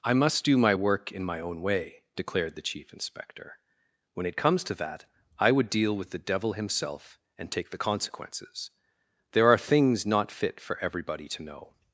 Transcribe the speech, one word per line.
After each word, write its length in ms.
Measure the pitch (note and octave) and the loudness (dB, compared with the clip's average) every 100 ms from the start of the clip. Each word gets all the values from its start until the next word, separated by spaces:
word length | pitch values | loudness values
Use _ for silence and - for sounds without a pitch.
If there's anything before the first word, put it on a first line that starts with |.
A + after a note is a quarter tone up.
"I 100 | A#2 | 2
must 300 | B2+ C#3+ - | 4 2 2
do 140 | - C3 | 2 6
my 160 | A2+ | 6
work 400 | G2 G2+ G2 - | 4 2 0 -4
in 140 | F#2+ | -6
my 160 | F#2 E2+ | -6 -6
own 200 | E2+ E2+ | -8 -6
way," 420 | F#2+ G2 - - _ | -2 -2 -4 -14 _
declared 400 | - - F#2+ E2 | -10 -2 -2 -2
the 60 | D#2 | -6
Chief 320 | - D2+ - | -10 -10 -16
Inspector. 640 | - - - - - - - _ _ _ _ _ | -12 -12 -12 -16 -18 -20 -20 _ _ _ _ _
"When 120 | - | -6
it 120 | F2+ - | -6 0
comes 280 | D3+ F3+ - | 0 0 -2
to 100 | F#2 | -6
that 300 | D#2 D#2 - _ _ - | -6 -10 -16 _ _ 2
I 120 | G#2+ | 4
would 180 | C3+ A2+ | 4 2
deal 260 | G#2+ G#2+ G2+ | 2 0 0
with 160 | F#2 | -6
the 60 | F2+ | -8
devil 360 | - F#2+ A2+ | -4 -2 -2
himself, 640 | G2 G#2 - D2 D2 - - _ - | -4 -4 -4 -6 -10 -16 -20 _ -14
and 140 | E2 | -6
take 200 | - F2 | -6 -6
the 60 | F#2 | -6
consequences. 960 | G#2+ G#2 - - - - - - - _ _ _ _ _ _ | -4 -2 -6 -10 -14 -14 -14 -16 -16 _ _ _ _ _ _
There 160 | A2 A#2 | 6 8
are 100 | A#2 | 6
things 480 | - D3 C3+ A2+ | 6 4 6 4
not 260 | G#2+ G#2 G2+ | 2 0 0
fit 280 | - G2 - | -4 -4 -4
for 200 | - F2 | -10 -6
everybody 500 | F2+ F2 D#2+ D2+ D2+ | -4 -6 -6 -8 -10
to 140 | - | -12
know." 320 | D#2 D2 - _ _ | -12 -14 -20 _ _